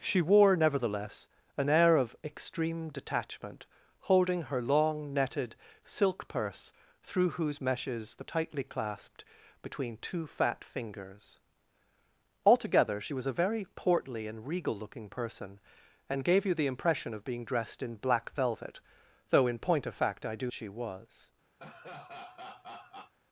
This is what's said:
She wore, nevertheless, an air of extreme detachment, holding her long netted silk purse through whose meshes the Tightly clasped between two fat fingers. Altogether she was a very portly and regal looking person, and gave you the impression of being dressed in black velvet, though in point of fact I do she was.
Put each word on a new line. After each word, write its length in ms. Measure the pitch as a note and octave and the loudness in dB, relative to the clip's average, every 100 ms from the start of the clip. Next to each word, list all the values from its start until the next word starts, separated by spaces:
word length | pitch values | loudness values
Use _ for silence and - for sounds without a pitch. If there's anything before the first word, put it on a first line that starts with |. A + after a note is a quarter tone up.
She 160 | - F#3 | 2 2
wore, 360 | D#3+ G#3 G3+ | 6 8 8
nevertheless, 720 | F3+ D#3 C#3 A#2 G2+ G#2+ - - _ _ - | 6 4 4 0 -2 -6 -12 -18 _ _ -2
an 120 | C#3+ | 4
air 260 | D#3 E3+ | 6 8
of 200 | D#3+ A#2+ - | 6 4 -4
extreme 680 | D#3 - - - D#3+ E3 D#3+ | -12 -10 -8 -4 -4 -4 -6
detachment, 760 | C#3+ - C3+ - - G#2 - - _ _ _ | -8 -4 -4 -4 -12 -12 -12 -20 _ _ _
holding 420 | - F#3 F3+ F3+ | 4 4 4 0
her 160 | C3 C3+ | -2 -2
long 540 | A#2+ D3 D#3 D3+ D3 | 2 4 4 0 -2
netted 420 | C#3 C3+ D3+ B2 - - _ | 0 0 -2 -6 -10 -20 _
silk 420 | - - G3 F3+ - | -14 0 0 0 -6
purse 460 | C3+ G#2 - - _ _ _ | -4 -4 -6 -16 _ _ _
through 260 | - F3+ F3+ | -4 0 2
whose 300 | - D#3 C#3+ | 2 -4 0
meshes 540 | C3 B2+ - A#2 G#2+ | -2 0 -2 -6 -8
the 100 | - - | -12 -6
Tightly 340 | E3 D#3+ C#3+ | -4 -2 -6
clasped 640 | B2+ C3+ G#2+ G#2 - - - - - _ | -6 -4 -4 -6 -12 -20 -20 -20 -20 _
between 340 | - - B2 A2 | -12 -6 -6 -6
two 300 | - F3 D#3 | -6 -6 -6
fat 360 | - C3 - | 0 0 0
fingers. 800 | - C#3+ A2+ G2+ F#2+ G2+ - - _ _ _ _ _ _ _ _ _ _ G3 | -8 -8 -6 -10 -12 -14 -18 -20 _ _ _ _ _ _ _ _ _ _ 6
Altogether 540 | A#3+ F3+ E3 A2+ G#2 | 6 6 4 4 0
she 140 | - | -4
was 160 | C3+ B2+ | -4 -2
a 40 | |
very 320 | B2 F#3 A3 F3+ - | 0 -2 -2 -6 -2
portly 500 | - F3 - A#2 G#2+ | 2 2 2 -6 -6
and 180 | A2 A#2+ | -6 -6
regal 280 | F3 C#3+ G#2 | -2 -2 -4
looking 320 | G#2+ A#2+ G#2 | -6 -10 -10
person, 520 | - A#2 - G2 G2 _ - _ _ _ | -6 -6 -6 -10 -12 _ -20 _ _ _
and 140 | C#3 | -2
gave 200 | C3+ F#3+ | 2 2
you 100 | G3 | 2
the 120 | E3 C#3+ | 0 0
impression 480 | B2+ F3 D3+ B2+ | 0 0 -2 -4
of 100 | G#2+ | -8
being 200 | A2+ A#2+ | -6 -6
dressed 360 | A#2 B2 A2+ - | -2 -2 -2 -6
in 140 | B2 | -8
black 340 | A2 B2+ A#2+ - | -4 0 0 0
velvet, 520 | - B2+ A2 - - _ _ _ _ _ | -2 -2 -2 -8 -14 _ _ _ _ _
though 180 | D3 B2+ | 4 4
in 140 | A#2 | 0
point 260 | - D#3+ B2 | 0 0 0
of 80 | |
fact 320 | - A#2+ G2 A#2+ | -2 -2 -2 -6
I 80 | |
do 160 | A2 B2+ | -4 -6
she 180 | - G#2+ | -6 -10
was. 600 | G#2+ A#2 F#2+ A2 - - _ _ _ - - - - - - - - - - - - - - - _ _ | -8 -8 -8 -14 -20 -20 _ _ _ -20 -16 -14 -14 -14 -16 -16 -16 -16 -16 -18 -18 -18 -20 -20 _ _